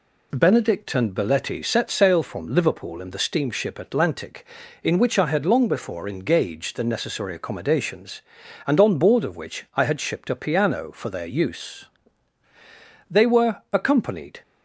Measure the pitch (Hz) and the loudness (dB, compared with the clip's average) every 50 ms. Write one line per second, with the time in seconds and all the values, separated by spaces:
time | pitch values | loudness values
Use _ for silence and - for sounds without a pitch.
0 | _ _ _ _ _ _ - 123 - 175 214 240 214 - 196 - _ - - 131 | _ _ _ _ _ _ 0 4 4 6 6 6 4 2 -2 -2 _ -4 0 0
1 | 120 104 92 107 101 107 135 135 - - 90 76 127 - - 139 139 - - - | 0 0 0 -2 0 0 0 0 0 -4 -8 -6 -6 0 0 0 0 0 2 2
2 | 202 190 185 170 147 - - 95 80 85 123 170 165 160 - - - 87 85 85 | 4 4 4 2 0 -2 -8 -10 -6 0 0 2 2 2 0 0 -8 -10 -10 -10
3 | 90 92 - 98 - - - 160 143 123 107 - - 98 92 - 98 _ - 139 | -10 -10 -6 -6 -6 -2 -2 -2 -2 -2 -4 -6 -8 -8 -8 -8 -12 _ 0 0
4 | 165 170 - - - - - - - - - - - - - _ - 165 170 180 | 0 0 0 -4 -10 -14 -14 -20 -20 -20 -20 -20 -20 -20 -20 _ -2 0 2 2
5 | 233 233 - 208 170 139 156 147 131 170 226 262 254 196 156 - - - 92 85 | 2 2 2 2 2 2 0 0 2 2 2 4 4 2 0 -2 -4 -8 -8 -6
6 | 87 101 101 95 92 104 160 170 123 90 80 80 - - - - 117 120 113 - | -6 -6 -8 -6 0 2 2 2 2 0 -4 -8 -10 -10 -6 -4 -2 -2 -2 -2
7 | - 113 - - 104 92 87 80 - - 110 87 95 139 160 147 - - 98 90 | -6 -8 -6 -6 -6 -6 -6 -8 -8 -8 -8 -4 -2 0 0 0 -2 -6 -10 -12
8 | 95 98 - - _ _ - - - - - - - - 147 160 202 226 185 135 | -16 -16 -18 -18 _ _ -20 -20 -20 -20 -20 -10 -2 0 6 6 6 6 6 4
9 | 151 202 240 233 156 104 82 85 80 80 - - - _ _ - 131 135 156 143 | 6 6 6 4 2 -2 -6 -8 -12 -10 -10 -14 -14 _ _ 0 2 2 0 -4
10 | - - 107 - _ - 131 - - 156 151 185 208 185 113 78 80 76 76 - | -4 -8 -8 -8 _ -6 -6 -4 -4 -2 0 2 2 2 0 -2 -6 -10 -14 -10
11 | - 110 95 90 85 85 104 151 165 104 82 - - - - - - _ _ _ | -8 -8 -6 -6 -8 -4 -2 -2 -2 -2 -2 -8 -14 -16 -16 -18 -20 _ _ _
12 | _ _ _ _ _ _ _ _ _ _ _ _ - - - - - - - _ | _ _ _ _ _ _ _ _ _ _ _ _ -20 -20 -20 -20 -20 -20 -20 _
13 | _ _ 156 202 233 240 233 233 233 233 208 - _ _ - 190 - - 294 247 | _ _ 4 4 4 6 6 4 4 2 0 -4 _ _ -4 -2 2 4 2 2
14 | - - 98 82 71 - - - _ _ _ _ | 2 0 -8 -8 -10 -12 -16 -20 _ _ _ _